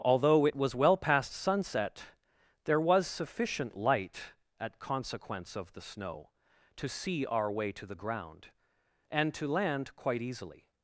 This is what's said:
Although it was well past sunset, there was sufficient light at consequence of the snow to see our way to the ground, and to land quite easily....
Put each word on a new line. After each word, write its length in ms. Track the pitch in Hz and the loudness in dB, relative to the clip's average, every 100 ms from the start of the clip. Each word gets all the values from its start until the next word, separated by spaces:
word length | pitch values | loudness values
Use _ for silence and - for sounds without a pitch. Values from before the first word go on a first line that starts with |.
Although 440 | 123 127 143 156 147 | 6 6 6 6 6
it 100 | 139 | 2
was 180 | 135 | -2
well 220 | 123 147 185 | 4 4 6
past 380 | - 143 - | 4 2 2
sunset, 680 | - - 196 185 117 101 - - _ _ _ _ _ | -2 0 0 0 -2 -2 -6 -20 _ _ _ _ _
there 160 | - 156 | 0 2
was 260 | 160 185 180 | 6 4 4
sufficient 720 | - 165 - 233 - 123 - | -6 -8 -2 -4 -2 -6 0
light 580 | 113 123 95 - - _ _ _ | 2 2 0 -12 -16 _ _ _
at 200 | 113 _ | -10 _
consequence 760 | - 135 117 113 - 98 90 104 | -6 -4 -4 -10 -8 -8 -8 -10
of 180 | 90 | -10
the 80 | - | -14
snow 480 | - - 95 76 - _ _ _ _ - | -16 -8 -8 -8 -16 _ _ _ _ -10
to 100 | 135 | -8
see 380 | - - 170 135 | -6 -4 -4 0
our 260 | 113 107 | 0 0
way 220 | 104 104 | 0 -4
to 120 | 98 98 | -6 -12
the 100 | 90 | -8
ground, 560 | 104 113 82 80 - _ _ _ _ _ _ | -6 -6 -8 -16 -20 _ _ _ _ _ _
and 240 | 151 156 | -2 0
to 120 | - 151 | -2 -2
land 480 | 160 196 139 131 - | 0 0 -2 -6 -4
quite 240 | 139 120 | -4 -2
easily.... 480 | 120 120 90 71 _ _ | -4 -8 -12 -16 _ _